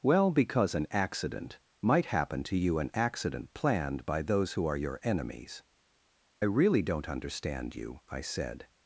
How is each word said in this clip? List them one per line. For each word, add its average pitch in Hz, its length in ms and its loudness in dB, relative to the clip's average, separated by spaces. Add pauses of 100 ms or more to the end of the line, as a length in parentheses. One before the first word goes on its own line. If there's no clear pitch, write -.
"Well, 185 280 6
because 127 420 4
an 76 160 0
accident - 680 -2 (200)
might 139 280 4
happen 71 380 0
to 95 120 0
you 87 220 2
an 71 160 -2
accident 110 580 -2
planned 73 500 0
by 78 200 -2
those 98 300 0
who 85 140 -2
are 73 120 0
your 71 260 -4
enemies." 62 580 -4 (800)
"really 120 400 4
don't 78 280 -2
understand 65 640 -6
you," 60 240 -10 (100)
I 67 120 -6
said. 65 480 -6 (180)